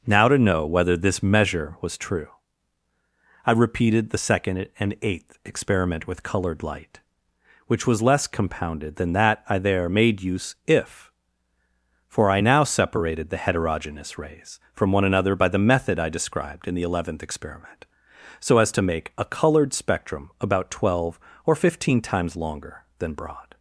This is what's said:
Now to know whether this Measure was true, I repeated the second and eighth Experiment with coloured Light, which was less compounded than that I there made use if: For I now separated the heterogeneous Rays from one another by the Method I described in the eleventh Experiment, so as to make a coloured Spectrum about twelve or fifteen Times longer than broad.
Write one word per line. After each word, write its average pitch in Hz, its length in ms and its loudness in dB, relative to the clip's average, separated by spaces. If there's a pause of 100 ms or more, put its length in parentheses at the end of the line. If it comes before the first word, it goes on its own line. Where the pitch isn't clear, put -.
Now 104 220 6
to 143 80 6
know 92 280 4
whether 87 320 2
this 92 240 0
Measure 95 580 0
was - 160 -6
true, 80 340 -8 (1160)
I 123 60 4
repeated 113 580 2
the - 80 -4
second 92 540 -2 (100)
and 101 220 -2
eighth - 420 -6
Experiment 90 640 -2
with - 160 -10
coloured 87 400 -4
Light, 76 380 -12 (680)
which - 180 -2
was 110 160 2
less 135 240 4
compounded 80 680 -6
than 87 160 -2
that 107 380 2
I 101 80 0
there 92 320 0
made 107 320 2
use 92 340 -6 (100)
if: - 460 -2 (960)
For 104 220 2
I 98 100 4
now 123 260 4
separated 82 680 -2
the 80 100 -6
heterogeneous 76 760 -4
Rays - 400 -18 (120)
from 101 200 0
one 98 120 4
another 95 320 2
by 92 120 2
the 92 100 0
Method 104 420 2
I 80 100 -2
described 76 580 -8
in 90 80 -4
the 87 80 -2
eleventh 85 400 -4
Experiment, - 640 -16 (520)
so 120 200 4
as 110 140 4
to 104 100 0
make 85 340 -4
a 104 80 -4
coloured 151 480 2
Spectrum - 560 -4 (100)
about 98 300 -2
twelve 85 500 -2 (240)
or 160 120 2
fifteen 147 480 0
Times 87 320 -2
longer 78 500 -10 (140)
than 80 160 -6
broad. 78 460 -16